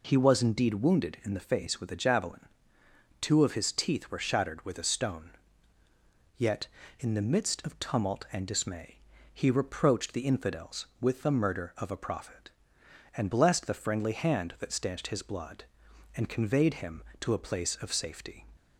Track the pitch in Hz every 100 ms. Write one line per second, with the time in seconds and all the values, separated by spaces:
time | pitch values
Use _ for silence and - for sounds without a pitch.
0 | - 135 135 127 120 110 123 104 139 185
1 | 82 - 101 95 - 113 87 - 92 90
2 | 131 120 87 - - _ _ _ _ _
3 | _ _ - 151 135 113 - - - 151
4 | - - - 117 90 80 98 90 - -
5 | 113 82 80 - _ _ _ _ _ _
6 | _ _ _ _ 113 104 - - - -
7 | 117 107 104 180 214 - - - - 127
8 | 95 101 - 101 95 104 - 87 - -
9 | - - - - 135 127 131 - 156 117
10 | - 120 135 131 101 85 80 - - _
11 | 123 127 151 135 101 92 85 - 95 95
12 | - 82 - - - _ _ _ - -
13 | - - 98 113 160 170 - 104 - 107
14 | 107 107 165 120 85 - - - 98 90
15 | - 101 - 95 73 - - _ - -
16 | - - 113 - 110 135 156 - 85 80
17 | - - - 104 - 95 87 - - -
18 | 80 - - - - - _